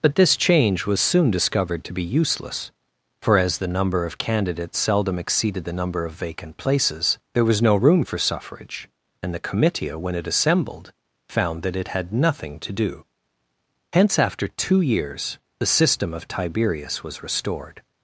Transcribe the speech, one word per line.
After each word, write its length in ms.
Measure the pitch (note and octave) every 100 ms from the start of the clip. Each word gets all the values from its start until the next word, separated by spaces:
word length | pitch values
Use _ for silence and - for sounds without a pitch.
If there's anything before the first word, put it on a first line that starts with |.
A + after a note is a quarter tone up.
But 140 | D3
this 200 | C#3+ F3+
change 520 | - - E3+ A2+ F2+ -
was 120 | G2+
soon 300 | - F3+ D3
discovered 540 | F#2 - G#2+ F2 E2+
to 100 | -
be 100 | F#2+
useless, 680 | F2 C3 E3+ - - - - _ _ _ _ _
for 160 | - G2+
as 220 | F#2 -
the 80 | F#2
number 360 | F2+ G2 F2+
of 140 | E2+ -
candidates 640 | - A2 F#2 E2+ E2+ -
seldom 400 | - G#2 F#2+ F2+
exceeded 440 | E2+ - G#2+ F#2
the 100 | E2+
number 320 | F2+ F2+ F2
of 80 | E2
vacant 440 | D#2+ E2+ D#2+ D#2+ -
places, 640 | - C#3 - D#2 - - _
there 120 | A#2+
was 160 | A#2 G#2
no 140 | A2+
room 280 | G#2 B2+ F3+
for 140 | B2 F2
suffrage, 720 | - E2 - - - - - _ _ _
and 120 | F#2
the 60 | F2
comitia, 600 | - G#2 A2 - D2+ D#2+
when 160 | F2+
it 100 | F2
assembled, 680 | E2 - D3 F#3 C#3 - - _ _ _ _
found 320 | - F2 E2
that 140 | F#2
it 140 | F#2 F#2
had 260 | F#2+ F2
nothing 440 | A2 D#3+ - D2+ D2
to 120 | -
do. 320 | G2+ G#2 - _ _ _ _ _ _ _ _ _
Hence 260 | F3 G#3 -
after 300 | A2 - G2
two 320 | - - F#3+
years, 580 | D#3 G2+ C#2+ C#2 - - _ _
the 80 | G#2+
system 480 | - - - F2+
of 120 | E2 -
Tiberius 800 | - F2 E2 A2+ D#2 C#2+ -
was 180 | D#2 -
restored. 600 | D#2+ - G#2+ E2 C#2 - _ _